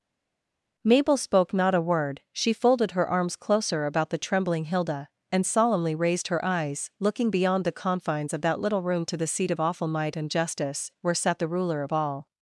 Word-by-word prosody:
Mabel 280 +6 +6
spoke 190 -7 +2
not 190 -1 +3
a 175 - +4
word. 155 -5 -1
She 230 - +1
folded 235 -3 +3
her 180 -2 +1
arms 180 -1 0
closer 205 -8 0
about 155 +2 -1
the 165 - -2
trembling 175 -1 -1
Hilda, 155 -4 -3 0.2
and 185 0 +2
solemnly 185 -5 +2
raised 170 +3 0
her 170 -1 -1
eyes, 160 -6 -2
looking 210 +3 0
beyond 185 0 +2
the 170 - 0
confines 165 -6 -3
of 160 - -4
that 165 -1 +1
little 210 -3 0
room 175 -1 -1
to 170 - -3
the 165 0 -2
seat 185 +3 -1
of 170 - -1
awful 165 +1 -1
might 155 0 -2
and 155 -2 -6
justice, 150 -4 -2
where 175 -1 0
sat 175 0 +1
the 165 - -2
Ruler 170 -4 -2
of 140 - -8
all. 150 -2 -2
175 Hz, 200 wpm, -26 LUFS, 160-190 Hz, 0.2 s, Mabel